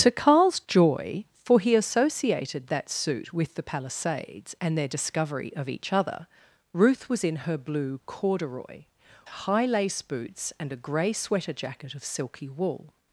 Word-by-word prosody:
To 245 - +9
Carl's 315 +9 +7
joy 175 +3 +3 0.2
(for 245 -1 +8
he 235 +2 +4
associated 220 - +1
that - - -2
suit - - -3
with 165 -4 -1
the - - -6
Palisades 130 -8 -6
and 165 -3 -1
their 150 -3 0
discovery 150 0 -3
of 140 -3 -6
each 190 - -6
other), 190 -3 0 0.5
Ruth 230 +9 +5
was 240 -5 -1
in 160 -5 -2
her 165 -1 -1
blue 140 -2 -4
corduroy, 170 -11 -4 0.4
high 210 +5 0
lace 205 -6 0
boots 140 +7 -6
and 145 -3 -7
a 130 -3 -10
gray 160 +8 0
sweater 195 -7 -2
jacket 130 +2 -9
of 140 - -13
silky 140 0 -6
wool. 165 +2 -5
165 Hz, 155 wpm, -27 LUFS, 140-205 Hz, 0.5 s, To